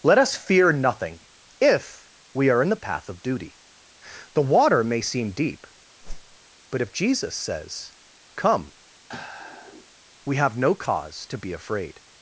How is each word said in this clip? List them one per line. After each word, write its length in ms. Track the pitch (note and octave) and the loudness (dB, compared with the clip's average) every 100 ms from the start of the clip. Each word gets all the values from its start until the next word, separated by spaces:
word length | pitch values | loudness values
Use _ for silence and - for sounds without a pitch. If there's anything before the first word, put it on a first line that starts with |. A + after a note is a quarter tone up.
Let 140 | D3 G#3+ | 6 6
us 180 | C4+ | 4
fear 360 | - - F#3 F3+ | -2 2 4 6
nothing, 560 | D3 C3 A2 E2 E2 - _ - - | 4 0 0 -8 -10 -20 _ -20 0
if 500 | C#4 E3+ - - - _ _ | 2 2 -2 -20 -20 _ _
we 160 | C3 C3+ | 2 4
are 140 | A#2+ | 4
in 60 | D#3 | 2
the 60 | |
path 320 | A3 - E2+ - | -2 -4 -8 -8
of 140 | F2+ | -10
duty. 380 | B2+ B2+ D#2+ - _ _ _ _ - - - | -6 -6 -8 -16 _ _ _ _ -20 -20 -4
The 80 | - | -2
water 420 | C3+ F3 D4 D3 | 4 4 6 4
may 160 | A2+ A#2 | 2 -2
seem 320 | A2 B2+ A2 | -2 -4 -4
deep. 360 | F#2+ D3+ - - - _ - - - - - - _ _ | -2 -4 -4 -18 -20 _ -18 -10 -10 -10 -20 -20 _ _
But 120 | C3 | -6
if 80 | A#2 | -6
Jesus 460 | - G#3 C4+ E2 - | -2 -2 -2 -4 -8
says, 560 | - E2 D#2 - - - - _ _ - | -8 -8 -8 -14 -16 -20 -20 _ _ -4
"Come," 360 | G3+ F3 D2 - _ _ _ - - - - - - - - _ _ - - | 0 0 -4 -18 _ _ _ -16 -16 -18 -18 -20 -20 -20 -20 _ _ -12 -4
we 100 | C#3 | 0
have 220 | C#3+ A2+ | 0 2
no 160 | C3 | 0
cause 500 | G3 - F2+ D2+ - - | 0 -2 -4 -6 -16 -12
to 120 | A#2 | -10
be 120 | G2 | -8
afraid. 520 | E2 - G#2+ D#2+ - _ _ | -10 -6 -6 -6 -14 _ _